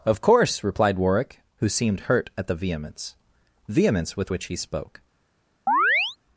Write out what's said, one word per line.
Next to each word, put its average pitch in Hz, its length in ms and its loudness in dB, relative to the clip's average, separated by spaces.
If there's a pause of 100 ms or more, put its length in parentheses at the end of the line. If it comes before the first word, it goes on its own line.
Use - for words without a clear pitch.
'Of 110 180 0
course,' 220 420 4
replied 101 340 2
Warwick, 92 440 0 (160)
who 110 120 0
seemed 104 320 -2
hurt - 360 0
at 95 100 -8
the 90 80 -2
vehemence 80 600 -8 (520)
vehemence 107 500 0
with 98 140 -4
which 92 140 -4
he 92 100 -8
spoke. - 460 -10 (1400)